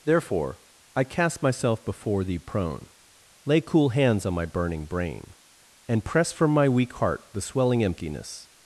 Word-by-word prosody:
Therefore 155 - +1 0.4
I 130 - +3
cast 170 +4 -1
myself 125 -4 +1
before 100 -1 -2
thee 90 -2 -4
prone: 85 - -5 0.6
Lay 155 +3 +5
cool 150 -2 +4
hands 120 -6 +3
on 95 - -1
my 85 -1 -2
burning 85 -2 -4
brain, 90 0 -6 0.5
and 115 -3 0
press 165 +1 +2
From 160 -2 +3
my 145 -2 +5
weak 125 -1 +2
heart - - -2
the 100 - -5
swelling 125 +1 +2
emptiness. 85 -6 -6
115 Hz, 160 wpm, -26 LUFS, 90-145 Hz, 0.6 s, Lay